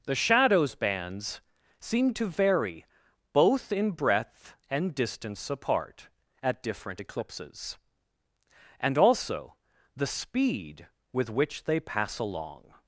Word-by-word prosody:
The 135 - -1
shadows 205 - +6
bands 100 +1 -3 0.4
seem 250 +2 +1
to 230 - -1
vary 185 - +1 0.5
both 240 - +5
in 205 +1 +1
breadth 170 - -1
and 155 +4 -1
distance 110 -6 -4
apart - - -3 0.3
at - - -1
different - - -7
eclipses, - - -9 1.0
and 135 +2 0
also 220 +10 +4 0.4
the - - -1
speed 100 - -2 0.2
with 130 -2 -1
which 145 +7 -1
they 160 0 +1
pass 105 -8 -3
along. 80 -7 -7
145 Hz, 110 wpm, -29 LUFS, -, 1.0 s, shadows